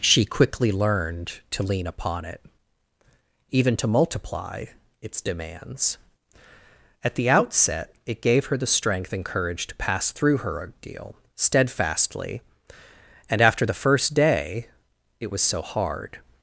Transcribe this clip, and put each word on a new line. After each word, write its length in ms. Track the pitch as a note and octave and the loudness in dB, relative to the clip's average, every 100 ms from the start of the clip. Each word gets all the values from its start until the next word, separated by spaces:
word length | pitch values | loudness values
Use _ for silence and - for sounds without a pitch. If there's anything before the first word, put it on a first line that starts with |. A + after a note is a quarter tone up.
She 240 | - - | 4 4
quickly 460 | G2+ - C3+ - A#2+ | 2 4 2 4 0
learned 680 | F#2+ G#2 G2+ E2 E2+ F2 - _ | 2 0 0 -2 -6 -10 -12 _
to 120 | - | -4
lean 240 | G2 F#2+ | -2 -2
upon 380 | F2 - F#2 E2+ | -4 -6 -6 -6
it, 160 | E2 - - _ _ _ _ _ _ _ _ _ _ | -8 -14 -18 _ _ _ _ _ _ _ _ _ _
even 240 | C3 B2+ A#2 | 2 4 2
to 100 | A#2 | 2
multiply 800 | A2+ E3+ - - E2+ F#2 F#2 - - _ _ | 4 2 -2 -6 -8 -8 -10 -12 -16 _ _
its 200 | A2 - | -12 -8
demands. 760 | - E2+ E2 E2+ - C3+ - - _ _ _ _ - - - _ _ _ | -6 -6 -8 -12 -12 -4 -4 -4 _ _ _ _ -20 -20 -20 _ _ _
At 120 | B2 | -4
the 140 | - A#2+ | 0 4
outset 640 | D#3 A#3+ - - D#2+ - _ | 4 4 0 0 0 -8 _
it 160 | - A2+ | -8 -2
gave 260 | A#2+ B2+ - | 2 2 2
her 100 | C3 | -4
the 80 | |
strength 480 | D3+ - A2 F#2 F#2 | 0 0 0 -2 -2
and 120 | G2 | -6
courage 420 | F#2 G2 F2 E2+ - | -4 -4 -4 -4 -8
to 80 | |
pass 360 | - - F#2+ - | -6 -4 -2 -4
through 280 | - D3 C#3 | 2 2 2
her 180 | G2+ D#2 | -2 -6
ordeal 600 | F2+ - - - - - _ | -8 -14 -14 -12 -14 -18 _
steadfastly; 1040 | - - C3+ B2+ - E2 D#2 - - F2+ G#2 _ _ _ - - - - - _ | -4 2 4 4 0 -2 0 -2 -4 -6 -8 _ _ _ -20 -20 -20 -20 -20 _
and 120 | G#2+ | 6
after 240 | A2+ - | 6 6
the 80 | G#2+ | -2
first 420 | G2 C3+ C#3 - | 2 2 2 2
day 520 | D3 D3+ G2 D2+ G#2 - _ _ _ _ _ | 4 4 2 -2 -8 -10 _ _ _ _ _
it 120 | A2 | -8
was 100 | G2 | -2
so 200 | - E2+ | -2 -2
hard. 580 | - - F2+ C#2+ - - _ _ | -4 -2 -2 -4 -10 -16 _ _